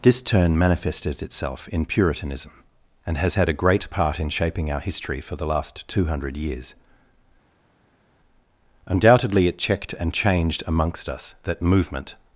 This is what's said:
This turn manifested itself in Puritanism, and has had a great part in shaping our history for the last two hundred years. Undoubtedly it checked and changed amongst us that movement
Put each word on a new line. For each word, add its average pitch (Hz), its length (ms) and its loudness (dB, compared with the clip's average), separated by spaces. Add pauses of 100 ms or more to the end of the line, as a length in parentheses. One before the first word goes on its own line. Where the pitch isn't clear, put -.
This - 200 6
turn 87 340 4
manifested 85 640 0
itself 71 460 -8
in 80 180 -2
Puritanism, 76 640 -2 (540)
and 82 140 -4
has 90 160 0
had 90 120 2
a 78 140 -2
great 92 300 2
part 76 280 -2
in 78 120 -4
shaping 82 420 -2
our 71 80 -4
history - 400 -6
for 78 160 -10
the 80 100 -6
last 76 440 -4
two 92 160 0
hundred 69 320 -4
years. 69 360 -8 (2250)
Undoubtedly 101 580 6
it 87 120 0
checked - 360 -2
and 82 180 -2
changed 87 540 0
amongst 82 420 0
us - 360 -10
that - 180 -4
movement 87 540 0 (200)